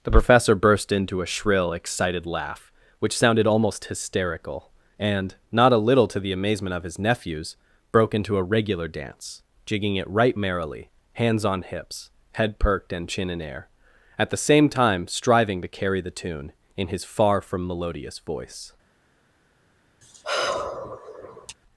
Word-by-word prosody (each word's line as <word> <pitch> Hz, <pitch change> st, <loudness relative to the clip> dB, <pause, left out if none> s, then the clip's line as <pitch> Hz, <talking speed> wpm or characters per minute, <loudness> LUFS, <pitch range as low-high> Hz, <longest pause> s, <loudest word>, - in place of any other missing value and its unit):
The 120 Hz, -, -5 dB
professor 115 Hz, +1 st, +7 dB
burst 105 Hz, +1 st, +4 dB
into 95 Hz, -2 st, -1 dB
a 85 Hz, -, -6 dB
shrill, 95 Hz, -2 st, +1 dB
excited 90 Hz, 0 st, -3 dB
laugh, 85 Hz, -2 st, -7 dB, 0.3 s
which -, -, -1 dB
sounded 115 Hz, -3 st, +5 dB
almost 110 Hz, -3 st, +2 dB
hysterical, -, -, -5 dB, 0.3 s
and, 100 Hz, -2 st, -2 dB, 0.2 s
not 125 Hz, +3 st, +7 dB
a 110 Hz, -3 st, +4 dB
little 125 Hz, -1 st, +5 dB
to 100 Hz, -, -5 dB
the 100 Hz, 0 st, -4 dB
amazement 95 Hz, 0 st, -2 dB
of 90 Hz, -2 st, -5 dB
his 85 Hz, -2 st, -10 dB
nephews, 100 Hz, -8 st, -3 dB, 0.4 s
broke 110 Hz, -1 st, +4 dB
into 105 Hz, -1 st, -1 dB
a 95 Hz, -, +1 dB
regular 105 Hz, -3 st, -1 dB
dance, 75 Hz, -4 st, -12 dB, 0.2 s
jigging 105 Hz, -2 st, -2 dB
it 95 Hz, -, -5 dB
right 110 Hz, +3 st, +3 dB
merrily, 90 Hz, -5 st, -5 dB, 0.2 s
hands 115 Hz, -2 st, 0 dB
on 95 Hz, -3 st, 0 dB
hips, -, -, -11 dB, 0.2 s
head 110 Hz, -1 st, -2 dB
perked, 100 Hz, -1 st, -1 dB
and 85 Hz, -2 st, -7 dB
chin 95 Hz, -5 st, -4 dB
in 85 Hz, -1 st, -7 dB
air, 75 Hz, -5 st, -11 dB, 0.5 s
at -, -, 0 dB
the -, -, -2 dB
same 150 Hz, 0 st, +6 dB
time 115 Hz, -9 st, +2 dB
striving 115 Hz, -7 st, +3 dB
to 90 Hz, -, -9 dB
carry 95 Hz, -2 st, -2 dB
the 90 Hz, 0 st, -10 dB
tune 75 Hz, -6 st, -10 dB, 0.2 s
in -, -, -3 dB
his -, -, -6 dB
far 100 Hz, -3 st, +2 dB
from 90 Hz, -2 st, -6 dB
melodious 85 Hz, -1 st, -8 dB
voice. -, -, -10 dB
100 Hz, 150 wpm, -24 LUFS, 90-110 Hz, 0.5 s, professor